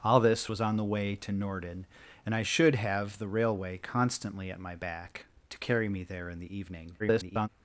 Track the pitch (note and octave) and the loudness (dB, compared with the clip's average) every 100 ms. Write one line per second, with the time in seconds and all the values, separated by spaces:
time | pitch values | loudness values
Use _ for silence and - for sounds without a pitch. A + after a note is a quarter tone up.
0 | A2 B2 A2+ A2+ - G#2+ A2 G#2+ G#2 G#2 | 8 8 8 4 0 0 0 0 0 0
1 | G2+ G2+ - G2+ G2+ F#2+ F2 F2+ F#2 - | 0 -4 -4 -2 -2 -4 -6 -10 -12 -18
2 | - - G#2+ A2+ G#2 - E3 B2+ G#2+ G2 | -20 -10 -2 -2 0 6 6 6 0 0
3 | G#2 - G#2 A2 A2+ G2+ F#2 F#2 - B2 | -2 -6 -4 0 2 0 -4 -8 -4 0
4 | B2 - G#2 G2 F#2 F#2 F#2 E2+ F2+ E2+ | 2 0 -8 -6 -8 -8 -10 -8 -8 -8
5 | F2+ - - - _ - - A#2+ A2 F#2+ | -10 -16 -18 -20 _ -10 0 2 2 -2
6 | F2 F2+ F2 E2+ F2 G2 F2+ E2+ E2 E2+ | -4 -8 -8 -8 -8 -10 -10 -12 -14 -4
7 | G#2+ A2+ F2+ G2 G#2+ _ | 2 2 2 0 -2 _